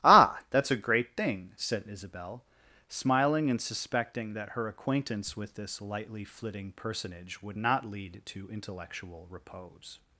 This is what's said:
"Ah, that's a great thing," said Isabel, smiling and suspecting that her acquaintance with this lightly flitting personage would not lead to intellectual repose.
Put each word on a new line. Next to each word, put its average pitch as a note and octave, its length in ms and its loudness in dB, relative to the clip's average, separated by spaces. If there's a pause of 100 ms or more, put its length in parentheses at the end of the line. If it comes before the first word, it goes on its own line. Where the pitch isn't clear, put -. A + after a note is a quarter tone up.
"Ah, E3 360 10 (100)
that's C3+ 220 2
a C3+ 40 4
great A#2 400 0
thing," G2+ 400 -2
said - 320 -4
Isabel, F#2+ 560 -12 (440)
smiling C#3+ 640 2
and A#2 120 0
suspecting A2+ 720 -4
that G#2 180 -8
her A#2 160 -4
acquaintance A#2+ 720 -4
with G#2 200 -8
this - 260 -10
lightly G#2 440 -8
flitting G2+ 480 -10
personage F#2 720 -10
would G2+ 160 -8
not A#2+ 300 0
lead G2 400 -10
to G2 240 -12
intellectual F2+ 800 -10
repose. F2 680 -16 (220)